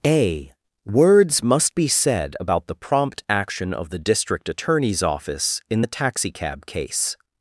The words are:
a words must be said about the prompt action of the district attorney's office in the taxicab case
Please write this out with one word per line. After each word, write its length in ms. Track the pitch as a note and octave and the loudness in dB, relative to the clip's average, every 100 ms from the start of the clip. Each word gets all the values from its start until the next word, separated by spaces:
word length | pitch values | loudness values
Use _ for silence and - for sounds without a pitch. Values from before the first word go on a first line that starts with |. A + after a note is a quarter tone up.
a 460 | C#3+ D#3 G#2 D#2 C2+ _ _ _ - | 4 4 2 -2 -10 _ _ _ 0
words 580 | A2 F3 G3+ F#3 - | 4 8 8 6 2
must 300 | A#2+ C#3 - | 2 2 2
be 120 | - D3+ | 0 0
said 480 | - D3 G#2+ C#2+ - | 0 0 0 -4 -6
about 280 | F2+ E2+ - | -2 -2 -2
the 60 | |
prompt 480 | F#2+ - C#3 C#3 - - | -14 -2 0 0 -6 -2
action 460 | G#2 G2 - F#2 | -2 -2 -6 -6
of 160 | F2+ E2 | -6 -8
the 80 | F2 | -6
district 500 | D#2 G#2+ - E2+ - | 0 0 0 -4 -4
attorney's 540 | - - D#3+ B2 F#2+ | -6 0 0 0 0
office 580 | F2 D2 - D2 - - _ | 0 -2 -6 -6 -4 -6 _
in 140 | A2 | -2
the 80 | A#2+ | -2
taxicab 800 | - C3+ - G2 - E2 C#2 - | -2 -4 -2 -6 -6 -8 -8 -8
case 500 | - C2+ - - - _ _ | -8 -6 -4 -6 -8 _ _